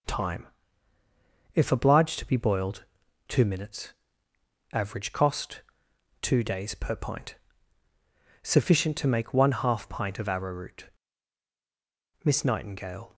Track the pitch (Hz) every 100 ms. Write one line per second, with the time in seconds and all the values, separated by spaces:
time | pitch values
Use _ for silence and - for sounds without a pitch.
0 | - - 90 87 - _ _ _ _ _
1 | _ _ _ _ _ - 143 123 135 147
2 | 160 - - 123 113 95 95 104 - _
3 | _ _ - - 107 95 101 - - _
4 | _ _ _ _ _ _ _ 117 101 98
5 | - - 147 - - - _ _ _ _
6 | _ _ - 127 113 95 104 - - 110
7 | - 90 - - _ _ _ _ _ _
8 | _ _ _ _ - 147 - 170 156 151
9 | 139 117 113 127 139 120 127 110 - -
10 | 101 98 101 92 95 90 92 - - _
11 | _ _ _ _ _ _ _ _ _ _
12 | _ _ 156 143 139 104 101 98 95 92
13 | 107